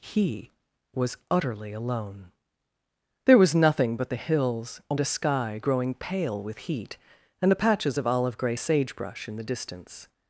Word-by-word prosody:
He 185 - -2 0.4
was 125 -1 -1
utterly 115 - -1
alone. 105 -5 -6 1.0
There 260 -1 +12
was 190 -5 +7
nothing 150 -8 +4
but 130 - -4
the - - -3
hills 125 -4 -2
and 145 0 -2
a 145 - +2
sky 130 -7 -1
growing 130 -2 0
pale 165 - -4
with 110 +2 -9
heat - - -7 0.4
and 185 +1 +5
the 195 - +2
patches 200 - +2
of 140 - -2
olive 125 -1 0
gray 120 -2 -1
sagebrush 130 -3 -2
in 110 0 -9
the 115 - -8
distance. 110 -7 -8
125 Hz, 155 wpm, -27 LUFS, 115-155 Hz, 1.0 s, There